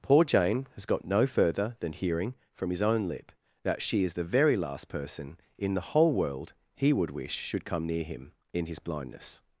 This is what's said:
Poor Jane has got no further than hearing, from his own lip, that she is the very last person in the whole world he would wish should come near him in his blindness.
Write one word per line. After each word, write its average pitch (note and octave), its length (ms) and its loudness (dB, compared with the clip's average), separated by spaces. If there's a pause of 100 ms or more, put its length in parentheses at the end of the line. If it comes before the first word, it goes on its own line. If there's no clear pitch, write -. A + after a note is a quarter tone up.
Poor D3+ 220 6
Jane A#2 520 2
has G2 100 -10
got - 200 -2
no G2+ 220 4
further G#2 520 2
than D#2+ 140 -4
hearing, F2+ 420 -2 (180)
from - 160 -4
his F2+ 120 -2
own G#2+ 260 2
lip, C2+ 240 -8 (320)
that F2+ 180 -2
she G2+ 220 0
is F2+ 100 0
the F2 100 -4
very B2 340 2
last C#2+ 300 -4
person D2 500 -8 (200)
in G2 160 0
the F#2 80 0
whole D#3 320 4
world D2 400 -2 (220)
he C#3+ 160 2
would F2+ 200 2
wish C#2+ 220 -6
should - 320 -4
come E2 200 -2
near E2 180 -2
him C2+ 300 -10 (200)
in E2+ 120 0
his D#2+ 140 -8
blindness. C#2 640 -8 (180)